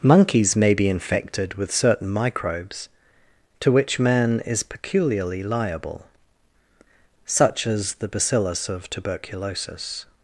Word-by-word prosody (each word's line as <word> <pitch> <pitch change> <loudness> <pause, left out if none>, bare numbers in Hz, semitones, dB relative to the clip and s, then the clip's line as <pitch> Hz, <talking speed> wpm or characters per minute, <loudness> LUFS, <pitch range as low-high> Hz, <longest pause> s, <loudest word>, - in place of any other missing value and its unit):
Monkeys 130 - +7
may 105 -1 +6
be 100 -1 +2
infected 95 +1 -3
with 100 -1 -6
certain 110 -5 +2
microbes 100 -5 -4 0.7
to 135 - +3
which 135 +1 +3
man 120 -2 +3
is 115 -2 0
peculiarly 100 - -2
liable, 105 -6 -5 1.2
such - - +3
as 105 -2 -1
the - - -7
bacillus 90 -3 0
of 95 -3 -9
tuberculosis. 95 -1 -7
105 Hz, 110 wpm, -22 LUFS, 95-120 Hz, 1.2 s, Monkeys